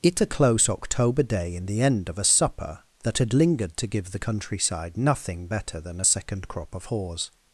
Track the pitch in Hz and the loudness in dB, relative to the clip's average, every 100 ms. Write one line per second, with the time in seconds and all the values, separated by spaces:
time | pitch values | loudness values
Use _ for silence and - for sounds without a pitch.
0 | 170 180 - - 135 113 - 95 - - | 2 2 0 4 4 6 2 0 -2 2
1 | 120 131 127 104 87 87 95 104 135 113 | 2 2 0 0 -2 -6 -4 2 2 2
2 | 90 90 - - 151 - - 78 _ _ | -2 0 2 4 2 -2 -10 -10 _ _
3 | 117 - 117 127 165 147 95 - 107 107 | -4 0 2 6 4 4 -2 -4 -4 -4
4 | 90 98 - 107 - 101 - 85 85 87 | -4 -6 -4 -4 -4 -4 -2 -4 -6 0
5 | 139 135 - 87 90 107 - 80 87 87 | 0 0 -4 -8 -6 -6 -4 -8 -10 -4
6 | 92 101 - 98 92 90 78 92 - 113 | -2 -2 -2 -8 -6 -10 -8 -12 -6 -4
7 | 92 85 - _ _ | -4 -6 -10 _ _